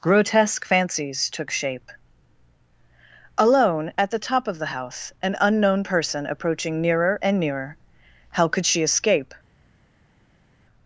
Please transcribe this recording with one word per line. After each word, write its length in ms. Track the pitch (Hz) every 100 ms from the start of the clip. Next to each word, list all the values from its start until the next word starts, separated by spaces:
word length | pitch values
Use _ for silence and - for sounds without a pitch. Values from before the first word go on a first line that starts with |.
Grotesque 600 | 165 202 208 220 214 -
fancies 640 | - 185 180 - 143 135 -
took 220 | - 143
shape. 400 | - 139 127 - - _ _ _ _ _ _ _ _ _ _ - - - -
Alone, 560 | 220 269 220 160 160 -
at 140 | 202
the 60 | 220
top 260 | - 254 247
of 140 | 165
the 100 | 151
house, 420 | 135 127 - - _
an 120 | 190 196
unknown 420 | 202 214 202 190
person 420 | 196 180 151 147 143
approaching 540 | 147 170 160 165 160
nearer 400 | 170 165 175 202
and 180 | 196 202
nearer, 380 | 156 139 135 - _ _ - - _
how 200 | - 165
could 160 | - 175
she 160 | 170
escape? 520 | 156 - 220 175 131 - _ _ _ _ _ _ _ _ _ _ _ _ _ _